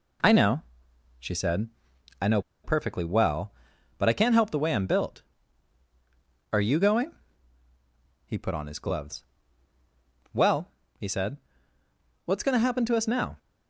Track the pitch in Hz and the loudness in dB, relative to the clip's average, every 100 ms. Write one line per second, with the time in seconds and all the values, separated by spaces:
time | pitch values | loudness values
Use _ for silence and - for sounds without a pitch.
0 | _ _ 202 220 101 143 - - _ _ | _ _ 4 6 6 2 -6 -20 _ _
1 | _ - - 90 90 85 113 _ _ _ | _ -18 -8 -4 0 -2 -4 _ _ _
2 | - _ 101 107 - _ - 156 113 - | -20 _ 0 0 -2 _ -2 -2 -2 -6
3 | 85 104 95 78 101 - _ _ _ _ | -2 2 2 0 -8 -14 _ _ _ _
4 | 101 117 226 226 220 143 160 123 95 190 | 0 2 2 2 2 -2 -2 -2 0 0
5 | 147 - _ _ _ _ _ _ _ _ | -2 -10 _ _ _ _ _ _ _ _
6 | _ _ _ _ _ 104 104 151 202 220 | _ _ _ _ _ 0 2 2 2 2
7 | 320 - _ _ _ _ _ _ _ _ | -2 -10 _ _ _ _ _ _ _ _
8 | _ _ _ 104 - 80 73 73 - 85 | _ _ _ -6 -4 -6 -6 -6 -4 -4
9 | 73 - _ _ _ _ _ _ _ _ | -6 -16 _ _ _ _ _ _ _ _
10 | _ _ _ 107 185 156 180 _ _ _ | _ _ _ 0 2 2 -4 _ _ _
11 | 98 98 98 143 _ _ _ _ _ _ | -6 -4 -4 -6 _ _ _ _ _ _
12 | _ _ - 196 269 247 247 247 233 233 | _ _ -6 -2 0 0 0 0 0 0
13 | 220 254 82 - _ _ | 0 -2 -4 -8 _ _